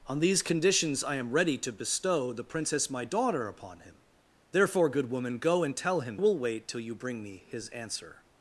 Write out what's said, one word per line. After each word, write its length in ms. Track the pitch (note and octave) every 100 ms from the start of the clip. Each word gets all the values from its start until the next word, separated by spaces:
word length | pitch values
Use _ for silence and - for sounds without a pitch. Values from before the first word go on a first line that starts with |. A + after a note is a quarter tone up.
| -
On 120 | C#3+
these 220 | F3+ F#3+
conditions 640 | - E3 F#3 F#3+ D#3+ C3+
I 120 | C3+
am 160 | C#3 A#2+
ready 260 | C#3+ F3 B2
to 120 | C3
bestow 640 | G#2+ A#2 - F#3 E3+ B2
the 100 | A2+
princess 460 | - D#3+ D#3 D3 -
my 160 | C3
daughter 420 | A#2 G3+ B3+ D#3+ G#2+
upon 340 | - F#2+ E2+
him; 180 | - - _ _ _ _ _
therefore, 380 | F#3 G3 F#3+ D#3+
good 220 | C#3 B2
woman, 260 | B2+ B2 A#2+
go 260 | D#3+ F3+
and 140 | D3+ C3+
tell 220 | F3+ F3+
him 200 | A#2+
will 220 | G#2 G#3 F3+
wait 300 | A#2+ A2 -
till 140 | A#2+
you 120 | A2+
bring 300 | G#2+ B2+ A#2
me 240 | G#2 F#2 -
his 200 | A#2+ G#2+
answer." 540 | A#2+ A2 - E2 - _ _